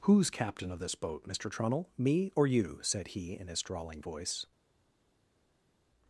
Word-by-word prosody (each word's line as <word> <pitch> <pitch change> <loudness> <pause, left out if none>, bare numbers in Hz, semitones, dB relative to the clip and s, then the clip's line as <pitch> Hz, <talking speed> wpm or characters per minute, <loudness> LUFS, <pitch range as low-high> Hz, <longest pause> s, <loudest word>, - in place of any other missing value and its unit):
"Who's 200 -3 +9
captain 100 -6 -3
of 90 -1 -9
this 90 - -2
boat, - - -6
Mister - - -3
Trunnell, 130 +10 -1
me 160 +10 +3
or 145 -2 +6
you?" 110 - +2
said - - +1
he, 90 +4 -7
in 95 - -13
his 85 0 -1
drawling 80 -4 -6
voice. - - -4
110 Hz, 155 wpm, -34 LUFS, 85-145 Hz, -, Who's